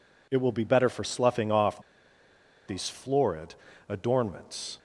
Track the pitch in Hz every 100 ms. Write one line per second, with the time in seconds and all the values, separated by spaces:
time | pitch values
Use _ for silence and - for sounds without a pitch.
0 | _ _ _ 131 127 110 110 127 123 -
1 | 101 - 123 120 107 107 104 - - _
2 | _ _ _ _ _ _ - 95 - -
3 | 127 139 120 80 82 - - - - 101
4 | 117 127 110 - - - - -